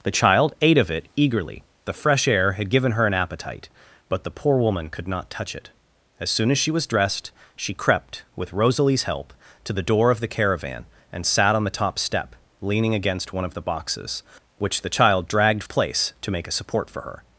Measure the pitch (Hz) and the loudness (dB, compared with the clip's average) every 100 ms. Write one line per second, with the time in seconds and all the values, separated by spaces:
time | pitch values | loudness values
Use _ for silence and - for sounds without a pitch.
0 | - - 110 98 151 - 156 151 92 80 | -2 4 6 6 4 2 4 4 4 -2
1 | - - 147 113 76 52 _ _ - - | -4 0 2 2 -4 -12 _ _ -10 -2
2 | 151 139 - 101 95 98 101 127 127 110 | 0 2 2 2 2 0 0 2 2 2
3 | 110 95 90 85 - 58 - _ - _ | 2 2 -2 -6 -10 -12 -16 _ -20 _
4 | _ 92 87 - 147 135 113 92 80 - | _ -6 -6 -2 0 2 2 0 -4 -8
5 | 90 92 - - 104 - - _ _ _ | -6 -6 -8 -10 -8 -10 -16 _ _ _
6 | _ _ - - 113 139 - 160 - 107 | _ _ -4 0 2 2 0 -2 0 2
7 | 101 - - _ - - - 95 - 101 | 2 -2 -12 _ -20 -12 -10 -2 2 2
8 | - - - - 90 92 117 127 139 131 | 0 -20 -16 -10 -6 2 2 4 2 0
9 | - 73 71 - - - - 95 87 107 | -2 -6 -8 -18 -20 -18 -6 -4 0 4
10 | 120 113 113 - 104 90 71 60 - _ | 4 2 -2 -2 0 0 -4 -10 -14 _
11 | _ 90 87 - 101 107 101 - 98 - | _ -6 -2 2 2 2 0 -2 -4 -2
12 | - 98 - - _ _ 98 104 113 110 | -4 -4 -6 -18 _ _ -4 0 0 0
13 | 95 92 - 92 90 87 85 80 - - | -2 -4 -6 -6 -6 -6 -6 -6 -6 -8
14 | - - _ - _ _ 101 - 92 - | -8 -12 _ -20 _ _ -4 -4 -4 4
15 | 117 95 85 107 107 107 - - - - | 4 4 0 2 4 2 -2 -2 -2 -2
16 | - _ - 92 82 - - 110 - - | -4 _ -6 -6 -4 -8 -4 -4 -4 -10
17 | - - _ | -12 -16 _